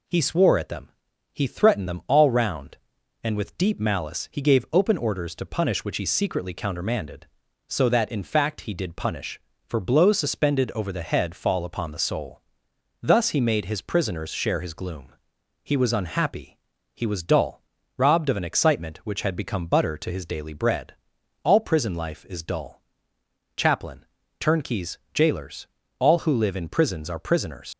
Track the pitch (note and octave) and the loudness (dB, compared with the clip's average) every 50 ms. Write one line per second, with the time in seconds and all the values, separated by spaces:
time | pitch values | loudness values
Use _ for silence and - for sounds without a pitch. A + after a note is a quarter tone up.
0 | _ _ - F3 D3 - - E3+ F#3+ F3 A2+ E2+ D2+ - E2+ D2 C2+ - _ _ | _ _ 0 0 0 0 4 6 6 6 6 4 0 -4 -8 -10 -10 -16 _ _
1 | _ _ _ _ _ _ _ - - - - - - A3 F3 G2+ F#2+ F2 F2 F2+ | _ _ _ _ _ _ _ -4 -4 -4 0 4 4 4 6 4 -2 -4 -4 -6
2 | - - C3+ D3+ D#3 C#3 A#2 B2 A#2 G#2 E2 D2 C#2 - - _ _ _ _ _ | -2 2 4 6 6 6 4 2 0 0 -2 -6 -10 -14 -20 _ _ _ _ _
3 | _ _ _ _ - A2+ G#2+ G#2 G2+ - _ - F3+ G#3+ - - G#2+ G#2+ G2+ F#2 | _ _ _ _ -4 -2 -2 -2 -2 -4 _ 0 0 0 0 0 0 0 0 0
4 | D#2+ D2+ E2 - - - _ D3 C3 D3 C#3 B2+ A#2+ _ - F3+ F#3+ - G3+ D3 | -2 -4 -8 -10 -10 -8 _ -2 2 4 4 4 2 _ 2 2 2 2 0 0
5 | A#2 A2 G2+ F2+ F2 E2+ - - - - - - E3+ C3 G#2 - - G#2 F#2 - | 0 -2 -2 -2 -4 -6 -6 -8 -10 -6 -2 0 0 0 0 -2 -4 -4 -4 -4
6 | G2 - - - G#3 F#3+ - C#3 - F#2 F2 - - G2+ F2+ F2 F2 G#2+ A#2+ A2 | -4 -4 -2 -2 -2 -2 -2 -4 -4 -4 -8 -4 -4 -4 -4 -2 -2 -2 -2 -4
7 | E2+ D2 C#2+ C2+ - _ _ _ _ _ _ _ _ _ - - C3+ A#2+ A#2+ A#2+ | -4 -8 -12 -16 -18 _ _ _ _ _ _ _ _ _ 0 2 2 4 4 2
8 | A2+ - A2+ G#2 F#2 - - D3+ C#3+ D3+ - - - - F#2+ E2+ F#2+ E2+ E2 - | 0 0 -4 -6 -6 0 0 0 0 0 -6 -8 -8 -8 -6 -4 -6 -6 -6 -4
9 | - A2+ E2+ C#2 - - - - _ _ _ _ _ _ - A2+ F2+ - B2 D3+ | -4 -4 -4 -4 -8 -12 -12 -14 _ _ _ _ _ _ -4 -4 0 2 4 6
10 | F3 G3+ G#3 - - C#3 - _ D3+ D3 D3 C3+ C3 - - A2 G2+ G2 F2 F2+ | 6 6 4 2 -2 -4 -2 _ 2 2 2 2 0 0 -2 -4 -4 -2 -4 -6
11 | E2 - - C3 F#2 E2+ F2 - - G#2+ F#2 F2+ E2+ F2 - - E2+ D#2 D2+ - | -4 0 0 0 0 0 -4 -2 0 0 0 0 -2 -4 -4 -6 -6 -6 -4 -6
12 | - - G2 D#2+ D2 C2 - _ _ _ _ _ _ _ _ _ _ _ _ _ | -4 -4 -4 -6 -6 -8 -12 _ _ _ _ _ _ _ _ _ _ _ _ _
13 | - B2 F3+ A#3 A3+ - - C#3+ B2 A#2 A2 G#2+ F#2+ F#2 G#2+ F#2+ - - - F3 | 2 4 4 4 4 0 0 2 2 2 2 0 0 -2 -6 -6 -4 0 0 0
14 | D3 A2+ F2 D#2+ D#2+ D#2 - - - A2+ F#2 E2 E2+ E2+ D#2+ - F#2 F2+ E2 D2 | 0 0 -4 -4 -6 -6 -6 -4 -2 -2 -2 -2 -4 -6 -8 -6 -8 -8 -8 -8
15 | C2+ C#2 _ _ _ _ _ _ _ _ _ _ _ - C#3+ C3+ B2+ A2+ A#2 G#2 | -12 -18 _ _ _ _ _ _ _ _ _ _ _ -2 2 2 2 2 2 -2
16 | F2+ E2 - - - - - D2+ C#2 - _ _ _ _ _ _ _ _ _ - | -2 -2 -2 -2 -2 -2 -4 -8 -12 -14 _ _ _ _ _ _ _ _ _ -4
17 | B2 G#2 G#2 F#2 E2 - D3+ C#3 E2+ C2+ - _ _ _ _ _ _ _ _ - | -2 -2 -2 -4 2 2 4 4 4 2 -4 _ _ _ _ _ _ _ _ 0
18 | B2+ C#3+ D#3 E3+ D#3 C#3 A2+ G2+ F2+ E2+ - - - D#3+ D3 - E2 D#2+ D#2 - | 2 4 4 4 2 0 0 0 -2 -2 -2 2 2 2 2 2 -4 -10 -10 -8
19 | _ G#2+ G#2 - - G2+ F2+ F2+ G2 - - F#2 E2+ E2 - D#3 C#3+ E2+ D#2 D2+ | _ -6 -6 -2 -2 -2 -2 -2 -4 -4 -4 -4 0 2 2 2 2 0 -4 -6
20 | - F2+ F2+ F#2+ F2 D#2+ E2+ D#2 D2+ D#2 D#2 D2+ A2+ A#2 G2 D2 C2 - - _ | -6 -6 -6 -6 -6 -6 -6 -6 -6 -8 -6 -2 0 0 0 0 -6 -12 -20 _
21 | _ _ _ _ _ _ _ _ _ C#3+ F#3 A3 G#3+ - E3 D#3 A#2 A2 E2+ E2 | _ _ _ _ _ _ _ _ _ 4 4 4 4 2 0 2 2 0 -2 -2
22 | E2 D#2+ D#2 - - - F#2+ E2+ D#2+ - F#2 D#2+ D2 - - _ _ _ _ _ | -4 -6 -8 -10 -10 -10 -10 -8 -4 -4 -6 -4 -6 -10 -16 _ _ _ _ _
23 | _ _ _ _ _ _ _ _ _ _ _ - - D#3+ C#3+ - - D#2+ C#2 C2 | _ _ _ _ _ _ _ _ _ _ _ 0 2 2 2 2 -2 -10 -10 -12
24 | _ _ _ _ _ _ _ _ - D3+ E3 D#3+ - - A#2+ G2 F2 - - _ | _ _ _ _ _ _ _ _ 0 2 2 2 0 -2 -4 -4 -4 -6 -10 _
25 | _ _ _ - D#3 E3 G#2+ D#2 C#2+ D2 - - - _ _ _ _ _ _ _ | _ _ _ 2 2 2 2 -2 -6 -10 -14 -16 -16 _ _ _ _ _ _ _
26 | B2 C#3+ E3+ E3 - D#3+ C#3+ A#2 A2 G2+ F2+ F#2+ E2+ D#2+ - - D#3+ A#2 F#2+ D#2+ | 4 4 4 4 2 0 2 2 2 0 0 -2 -6 -2 2 2 2 2 0 -6
27 | D#2 E2+ E2+ D#2+ _ - E3+ D#3+ G#2+ E2 C#2 B1 - - - | -6 -6 -8 -8 _ 0 0 0 0 -6 -10 -12 -14 -14 -14